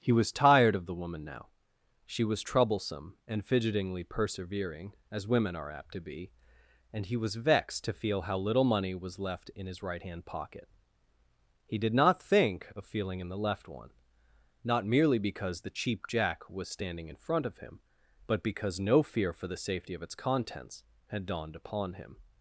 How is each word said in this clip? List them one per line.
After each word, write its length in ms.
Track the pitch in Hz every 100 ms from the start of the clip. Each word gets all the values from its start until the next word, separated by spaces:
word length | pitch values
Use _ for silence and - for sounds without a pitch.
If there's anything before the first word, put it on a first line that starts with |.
He 80 | -
was 200 | 117 107
tired 420 | - 143 139 117
of 140 | 98 87
the 80 |
woman 280 | 87 87 82
now 240 | 76 67 - _ _ _ _ _ -
she 160 | -
was 160 | 110 107
troublesome, 720 | - 127 117 104 - 73 78 -
and 200 | - 110
fidgetingly 580 | - 127 113 104 95 90
persevering, 880 | 85 - 107 - 90 101 92 78 95 - _
as 200 | 104 98
women 260 | 120 101
are 160 | 85 73
apt 220 | 73 -
to 80 | 95
be, 280 | 80 73 90 _ - - _ _ _
and 140 | 110
he 100 | 95
was 200 | 120 110
vexed 500 | 104 127 143 - -
to 80 | -
feel 300 | - 110 98
how 140 | 87 95
little 280 | 98 120
money 280 | 131 107 95
was 240 | 92 92 90
left 320 | 95 87 -
in 140 | -
his 160 | 92 90
right 220 | 95 87
hand 240 | 92 85
pocket. 460 | - 80 73 - - _ _ _ _ _ _ _ _ _ _
He 100 | 110
did 160 | 110
not 300 | 120 160 180
think 460 | - 202 131 90 -
of 120 | - -
feeling 340 | 110 95 92
in 80 | 87
the 80 | 95
left 320 | 104 101 -
one, 220 | 67 57 _ _ _ _ _ _ _
not 220 | 117 120 101
merely 320 | 127 156 120
because 440 | 101 - 95 87
the 100 | 92
Cheap 360 | - 127 110 -
Jack 400 | 117 98 82 -
was 200 | 92 87
standing 400 | - 95 85 80
in 80 | 73
front 280 | - 165
of 140 | 117 -
him, 220 | - - _ _ _ _ -
but 120 | 110
because 380 | 113 - 104 90
no 240 | 98 139
fear 300 | 147 117 92
for 160 | - 92
the 80 | 90
safety 360 | - 92 -
of 100 | 87
its 120 | 82
contents 720 | - 131 131 113 - 64 - _ _ _
had 180 | 107 90
dawned 300 | 85 78 78
upon 380 | - 107 95
him. 240 | 92 - - - _